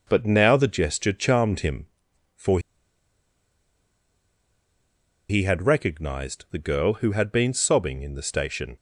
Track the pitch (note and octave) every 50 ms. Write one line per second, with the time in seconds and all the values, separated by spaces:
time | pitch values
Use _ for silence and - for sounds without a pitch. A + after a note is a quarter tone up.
0 | _ _ A2 F#2 A#2 G#2 G#2 G#2 G#2 A2+ C3 C#3 C3+ A2+ - - E2+ D2+ - -
1 | - G#2+ F#2+ _ - - B2+ A#2+ A#2 A2 G2 - - D#2+ C#2 G#1+ - _ _ _
2 | _ _ _ _ _ _ _ _ - - F#2+ F2 - _ _ _ _ _ _ _
3 | _ _ _ _ _ _ _ _ _ _ _ _ _ _ _ _ _ _ _ _
4 | _ _ _ _ _ _ _ _ _ _ _ _ _ _ _ _ _ _ _ _
5 | _ _ _ _ _ - G2+ G#2 F#2 F#2+ F#2 D#2+ F2+ B2+ D3+ D3 - G2+ D#2+ -
6 | D#2 C#2+ C2+ C2+ C2+ C2 - _ - _ - E2 - - D2 C#2 D#2 F#2+ G#2+ -
7 | - A2 G2+ G#2+ G#2 G#2 - A#2 A#2+ B2+ B2+ - - - E3 C3 F2 D2 C2 C2+
8 | C2+ C#2+ C#2 C#2 - - - - C#2+ D2 - - C#2+ A#1+ B1+ _